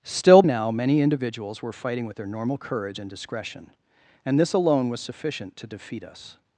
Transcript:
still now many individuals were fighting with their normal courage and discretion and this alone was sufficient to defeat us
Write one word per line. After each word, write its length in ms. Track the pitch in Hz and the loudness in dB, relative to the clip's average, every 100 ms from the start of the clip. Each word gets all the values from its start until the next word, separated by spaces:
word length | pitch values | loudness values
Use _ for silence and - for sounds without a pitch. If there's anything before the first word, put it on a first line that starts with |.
still 380 | - - 185 185 | -10 2 10 10
now 280 | 175 117 113 | 8 0 -2
many 300 | 113 127 147 | -2 2 4
individuals 600 | 143 147 123 113 101 107 | 4 0 -4 -6 -12 -8
were 120 | 120 | -10
fighting 340 | - 127 123 113 | -8 -6 -6 -8
with 100 | 110 | -10
their 80 | |
normal 320 | 101 110 117 139 | -10 -6 -4 -6
courage 440 | - 120 101 101 | -6 -6 -6 -10
and 100 | 101 | -14
discretion 600 | 95 - 117 104 - 85 _ _ _ _ _ | -14 -10 -10 -10 -16 -20 _ _ _ _ _
and 160 | 135 139 | 0 2
this 140 | 170 | 2
alone 340 | 196 170 143 123 | 2 2 2 0
was 140 | 120 | -6
sufficient 540 | - - 156 - 95 - | -12 -10 -8 -8 -14 -14
to 100 | 110 | -16
defeat 360 | 104 - 113 | -16 -12 -14
us 340 | 87 - - - _ | -14 -20 -20 -20 _